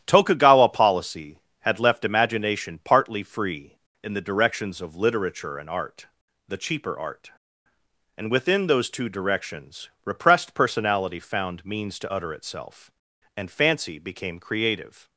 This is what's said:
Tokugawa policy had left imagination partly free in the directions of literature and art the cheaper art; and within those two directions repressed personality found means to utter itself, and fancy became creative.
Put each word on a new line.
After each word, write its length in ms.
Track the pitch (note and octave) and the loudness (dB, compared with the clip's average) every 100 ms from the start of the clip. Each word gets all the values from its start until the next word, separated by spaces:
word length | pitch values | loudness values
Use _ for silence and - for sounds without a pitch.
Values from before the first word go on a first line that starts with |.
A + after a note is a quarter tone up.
Tokugawa 600 | - F#3+ G3+ D#3 C#3 C3+ A#2 | 6 4 6 6 8 8 6
policy 680 | - G#2+ F#2 E2 - D2 D#2 _ _ | 6 4 4 -4 -14 -16 -20 _ _
had 180 | A2 A2 | -4 2
left 260 | A#2+ A#2 | 2 2
imagination 760 | G#2 A2 A2+ A2+ G#2+ G#2 - E2 | -2 0 0 0 -4 -4 -8 -14
partly 400 | - C3 - G#2+ | 2 2 4 -8
free 540 | F#2+ - G2 D#2 C#2+ _ _ _ | -8 -6 -6 -6 -12 _ _ _
in 100 | G#2+ | -8
the 140 | G2+ F#2 | -8 -4
directions 540 | G2 A2+ - G#2 F2 | 2 2 0 -10 -10
of 140 | F2 | -14
literature 640 | D#2+ A2+ A2+ F#2 - D#2+ C#2+ | -2 0 0 -6 -8 -12 -12
and 120 | D2+ | -8
art 380 | F2 D2+ - - _ _ _ _ | -6 -8 -14 -20 _ _ _ _
the 100 | G2 | -10
cheaper 420 | - D#3+ G2 D2 | -6 -6 -6 -8
art; 320 | D#2 C2+ - _ _ _ _ _ _ _ _ - | -10 -10 -20 _ _ _ _ _ _ _ _ -12
and 120 | A2 | -2
within 340 | C3 F3 G3 | 0 0 0
those 240 | F#3 C3+ A#2+ | 2 0 0
two 200 | - A#2 | -6 -6
directions 840 | G2 F#2+ F#2+ - D#2+ C#2 - - _ | -4 -2 -2 -4 -14 -16 -20 -20 _
repressed 520 | - - E3+ F3 - | -10 0 4 4 2
personality 640 | - B2+ - G#2+ G2+ F#2+ F2 | 0 0 2 0 0 -2 -8
found 440 | - G#2 F#2+ F2 | -6 -6 -4 -8
means 360 | F2+ G#2+ G2+ - | -10 -8 -8 -10
to 140 | - | -6
utter 220 | G2 E2+ | -6 -6
itself, 600 | D2+ - D#2+ - - _ _ _ _ _ - | -10 -12 -12 -14 -20 _ _ _ _ _ -12
and 140 | F#2 | -12
fancy 480 | - D3+ D#3 - D2+ | 0 2 2 -6 -10
became 420 | F#2 F2 F#2+ E2+ | -14 -10 -10 -10
creative. 680 | - A2 A2+ G2+ - _ _ | -8 -2 -2 -2 -10 _ _